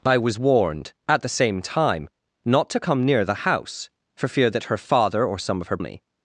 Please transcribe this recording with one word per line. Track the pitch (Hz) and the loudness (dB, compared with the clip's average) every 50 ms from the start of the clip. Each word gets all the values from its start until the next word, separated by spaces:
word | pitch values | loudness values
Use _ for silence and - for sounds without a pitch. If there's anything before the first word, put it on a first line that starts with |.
| _ | _
I | 131 131 | 4 2
was | 127 113 120 104 107 | 4 2 0 -2 0
warned, | 127 139 135 120 98 82 76 76 71 - _ _ _ | 2 4 4 4 4 2 -2 -6 -10 -14 _ _ _
at | - 151 143 | 0 0 0
the | - 127 | 0 -6
same | - - 131 113 98 92 | 0 0 0 0 0 -4
time, | 87 - - 165 160 131 92 80 73 - _ _ _ _ _ _ _ | -6 -4 -2 0 0 0 0 -4 -6 -12 _ _ _ _ _ _ _
not | 117 123 147 151 _ | 2 2 2 2 _
to | - 240 | -6 -4
come | - 175 143 131 127 | -2 0 0 2 2
near | 135 139 117 98 | 2 2 2 0
the | 90 104 - - | 0 -2 -2 0
house, | 190 165 98 - - - - - - _ _ _ _ _ | -2 -2 -2 -4 -10 -14 -14 -14 -16 _ _ _ _ _
for | - - | -6 -6
fear | 131 - 139 127 117 | -2 2 2 2 2
that | 107 113 - | 2 -2 -2
her | - 113 | -2 -4
father | 104 - - 147 127 113 98 101 107 127 | -4 0 2 2 4 4 2 2 0 0
or | 98 98 | 0 -2
some | 95 - - 98 92 | -6 -4 -4 -4 -4
of | 85 | -2
her | - 101 | -4 -4
me. | 87 85 58 50 - _ _ _ _ | -4 -4 -8 -10 -16 _ _ _ _